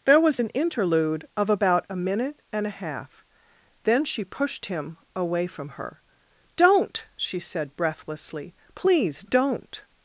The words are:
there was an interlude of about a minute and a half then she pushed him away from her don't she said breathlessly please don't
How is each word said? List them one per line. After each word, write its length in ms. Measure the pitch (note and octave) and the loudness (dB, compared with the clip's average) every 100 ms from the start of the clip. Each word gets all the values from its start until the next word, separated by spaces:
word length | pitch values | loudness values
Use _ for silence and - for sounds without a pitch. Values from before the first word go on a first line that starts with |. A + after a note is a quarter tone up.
there 140 | - D4+ | 6 6
was 220 | D#4+ C#4 | 6 2
an 100 | A3+ | -2
interlude 760 | C4+ E4 B3+ F#3 D#3+ D#3 D#3+ - | 0 -2 0 2 2 2 -2 -6
of 140 | - G3+ | -4 0
about 360 | G3+ G3 F3+ - | 2 4 2 0
a 60 | |
minute 460 | F#3 F3+ G3+ C4 D4 _ | -6 -2 -2 -4 -8 _
and 120 | G#3+ | -6
a 60 | G#3 | -6
half 540 | - F3 C3 C#3 _ _ _ _ _ _ _ | -6 -8 -8 -10 _ _ _ _ _ _ _
then 200 | - B3 | 0 0
she 180 | D4+ - | 0 -6
pushed 440 | F#3+ - C#4 - - | -8 -4 -4 -4 -6
him 300 | E3+ D3 D#3+ _ | -6 -6 -14 _
away 320 | F#3+ F3 F3 F3 | -6 -2 -2 -4
from 220 | - C#3+ | -8 -12
her 340 | - - - _ _ _ _ _ | -10 -12 -12 _ _ _ _ _
don't 520 | - F4 G4+ - - - | 4 6 6 2 -6 -14
she 240 | - - F3+ | -10 -8 -8
said 360 | - F3 C#3+ - | -6 -6 -8 -4
breathlessly 800 | E3 D#3 - D3+ - D#3 E3+ _ _ | -4 -4 -10 -10 -10 -10 -12 _ _
please 500 | - F#4+ F4 F#3 C#3 | -2 2 4 2 -4
don't 600 | - B3+ C#4 A#3+ - - _ _ | 0 2 2 -4 -8 -20 _ _